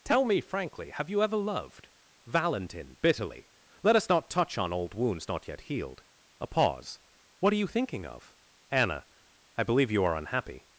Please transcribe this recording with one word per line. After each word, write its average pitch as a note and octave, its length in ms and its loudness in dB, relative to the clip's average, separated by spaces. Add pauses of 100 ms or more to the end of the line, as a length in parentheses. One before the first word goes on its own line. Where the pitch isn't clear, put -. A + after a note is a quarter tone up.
Tell B3+ 220 4
me G3+ 160 2
frankly, - 480 -6
have D3 200 -6
you G3+ 120 2
ever G#3+ 160 2
loved? G3 520 -6 (360)
VALENTIN G2+ 760 -2
(bitterly): G2 480 0 (340)
Let A3 120 6
us G#3+ 140 2
not E3+ 220 2
touch - 260 0
on F2+ 160 0
old F2 200 -2
wounds G2+ 340 -2
not E2+ 200 -4
yet D2+ 140 -12
healed. D2+ 440 -8 (340)
(A B2 60 -4
pause.) D#2+ 540 0 (400)
What G3+ 120 4
are G#3 100 0
you G3 40 -2
thinking D#3+ 400 -4
of? A#1+ 280 -16 (360)
ANNA: G2 360 0 (520)
I A2+ 60 0
believe A#2+ 260 2
you G#2 140 4
are E2+ 120 2
unhappy. D#2 500 -6 (120)